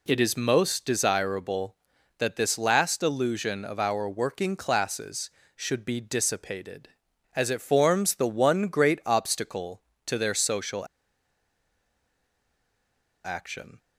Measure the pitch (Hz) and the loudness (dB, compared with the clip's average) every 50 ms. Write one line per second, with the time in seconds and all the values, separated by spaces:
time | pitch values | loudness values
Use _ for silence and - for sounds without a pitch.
0 | _ - 135 120 120 110 - 127 120 120 123 156 190 180 - - _ - 123 104 | _ 0 2 2 4 2 2 0 2 4 4 4 4 2 -2 -4 _ -2 -2 2
1 | - 107 95 98 98 98 98 98 90 98 95 95 95 98 _ _ _ _ _ _ | 2 2 2 2 0 -2 -4 -4 -4 -4 -4 -4 -4 -6 _ _ _ _ _ _
2 | _ _ _ _ 120 110 - - 113 - - - 113 113 113 135 170 170 - - | _ _ _ _ -4 -4 0 0 0 0 0 0 2 4 4 4 4 2 -2 0
3 | 175 160 143 131 123 120 117 107 - 110 101 98 101 113 107 101 104 104 104 104 | 0 0 0 0 0 0 -2 -2 -2 -4 -4 -4 -8 -8 -4 -2 0 0 0 -2
4 | 104 101 98 107 120 139 - - 196 185 196 185 - - 123 107 98 95 - - | -4 -4 -2 -2 -2 -2 -2 -2 -4 -4 -4 -4 -2 0 2 2 2 -2 -6 -10
5 | - - - - - - _ _ _ _ _ - - - 139 120 104 - 120 120 | -10 -10 -10 -10 -10 -10 _ _ _ _ _ -10 -4 -4 -4 -4 -2 -4 -4 -4
6 | 113 107 - 120 - - 113 95 - - 101 95 87 95 95 156 - - _ _ | -4 -4 -2 -2 0 -2 -2 -4 -8 -10 -10 -10 -10 -14 -16 -18 -20 -20 _ _
7 | _ _ _ _ _ _ _ 131 127 117 131 117 - - 143 139 147 160 180 196 | _ _ _ _ _ _ _ -2 -2 -2 -2 -6 0 4 4 6 6 6 4 2
8 | 202 - - - 131 117 107 110 123 139 160 190 202 190 - 147 147 147 165 - | 0 -2 0 0 -2 -2 2 4 4 4 4 2 0 -2 2 2 4 4 2 0
9 | _ - 117 110 - - - - 110 _ - 98 90 87 92 - _ _ _ _ | _ 2 2 2 2 -2 -6 -6 -6 _ -8 -8 -8 -8 -12 -16 _ _ _ _
10 | _ - 127 113 110 107 101 - - - 110 101 92 - - 101 92 - _ _ | _ -6 -4 -2 -2 -2 0 0 -2 0 -2 -2 -4 -6 -8 -8 -10 -10 _ _
11 | _ _ _ _ _ _ _ _ _ _ _ _ _ _ _ _ _ _ _ _ | _ _ _ _ _ _ _ _ _ _ _ _ _ _ _ _ _ _ _ _
12 | _ _ _ _ _ _ _ _ _ _ _ _ _ _ _ _ _ _ _ _ | _ _ _ _ _ _ _ _ _ _ _ _ _ _ _ _ _ _ _ _
13 | _ _ _ _ - 92 90 85 _ - - - - - - _ _ _ _ | _ _ _ _ -10 -8 -8 -8 _ -12 -12 -12 -14 -18 -20 _ _ _ _